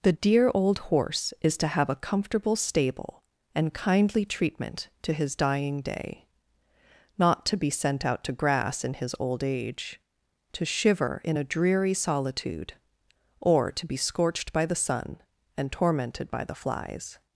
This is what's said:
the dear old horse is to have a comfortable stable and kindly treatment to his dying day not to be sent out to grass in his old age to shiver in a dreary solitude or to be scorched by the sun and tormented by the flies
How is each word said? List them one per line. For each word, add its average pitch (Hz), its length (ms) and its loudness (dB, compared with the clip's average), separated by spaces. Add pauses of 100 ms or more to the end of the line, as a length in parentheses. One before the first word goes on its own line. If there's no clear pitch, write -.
the 185 100 6
dear 226 440 4
old 196 240 2
horse - 600 0
is 156 160 2
to 160 100 0
have 143 220 0
a 139 80 -2
comfortable 214 600 0
stable - 680 -2 (320)
and 156 200 0
kindly 202 500 4
treatment - 640 -4 (140)
to 160 100 -2
his 147 220 -2
dying 143 460 0
day - 480 -8 (920)
not 175 260 4
to - 120 0
be 156 120 0
sent 139 360 -2
out 123 200 -2
to 139 80 -4
grass 135 520 0
in 131 100 -4
his - 240 -6
old 127 240 -2
age 123 580 -6 (520)
to - 120 -4
shiver 139 600 2
in 160 120 -2
a 143 80 -2
dreary 185 520 2
solitude 135 800 -4 (680)
or 147 300 4
to - 160 -8
be 135 100 -4
scorched - 560 -2
by 160 120 2
the 165 100 -2
sun - 460 -4 (360)
and 139 160 -4
tormented 147 560 0
by - 160 -6
the - 100 -10
flies - 640 -8 (160)